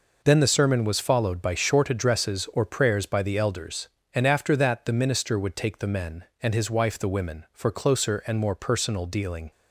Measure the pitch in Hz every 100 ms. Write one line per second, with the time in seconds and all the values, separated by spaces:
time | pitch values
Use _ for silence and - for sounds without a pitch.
0 | _ _ 143 151 139 - 139 123 107 101
1 | - 127 101 90 92 90 - 143 139 117
2 | 127 110 - 98 - - 107 - 131 104
3 | 92 101 98 98 107 90 82 - - _
4 | _ 127 131 143 - 143 135 120 - 120
5 | 131 123 - 107 98 - 113 - 101 101
6 | 87 82 - _ 120 110 104 113 113 -
7 | 101 98 87 78 - - 117 - 147 131
8 | - 107 - 110 107 95 - 117 - 101
9 | 87 101 98 85 82 _ _